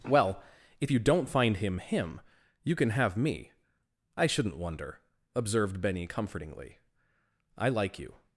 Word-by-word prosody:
"Well, 125 -8 +4 0.4
if 145 0 -1
you 130 -3 +4
don't 120 +3 +4
find 120 -6 +4
him 95 -3 -2
him, - - -3 0.4
you 165 +5 +1
can 115 - +3
have 120 -4 +2
me, - - -1 0.6
I - - +4
shouldn't - - 0
wonder," 85 -2 -8 0.3
observed 105 -5 0
Benny 90 -3 -1
comfortingly. 85 -8 -8 0.8
"I 125 +4 +2
like 105 -7 -1
you." - - -13
105 Hz, 145 wpm, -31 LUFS, 95-125 Hz, 0.8 s, Well